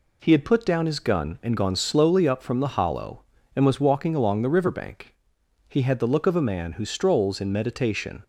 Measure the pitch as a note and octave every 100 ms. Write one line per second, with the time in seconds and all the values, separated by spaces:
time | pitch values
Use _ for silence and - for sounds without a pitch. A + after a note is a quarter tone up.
0 | _ _ - D#3 - A3+ G#3 E3 D#3+ D3
1 | - F#2 D2+ - A#2 A2 G2 F2 - D3+
2 | D#3+ F#3+ D#3+ C3 - B2 C#3 - F2 B1
3 | G#1 - _ _ _ - C3+ B2+ C#3+ C#3+
4 | E3 D#3+ G#2+ G#2 B2 F3 D3+ - - -
5 | - _ _ _ _ _ _ D3 C3 B2
6 | A#2 D3+ C#3 F3 B2+ F#2 E2+ D#2+ G#2 -
7 | F#3+ D3+ G2 G2 G2 G2+ A2+ - A#2+ G2+
8 | - -